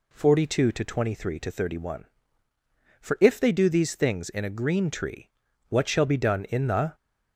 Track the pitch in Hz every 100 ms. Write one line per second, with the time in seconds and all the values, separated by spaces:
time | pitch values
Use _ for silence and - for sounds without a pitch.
0 | _ - 147 147 156 - 123 - 110 -
1 | 113 104 98 78 95 - 90 85 85 80
2 | - _ _ _ _ _ _ _ _ _
3 | - - 202 - 254 185 185 165 160 -
4 | 135 95 82 104 101 101 127 185 180 -
5 | 69 - - _ _ _ _ 113 143 -
6 | 139 139 117 98 - 120 135 101 156 -
7 | _ _ _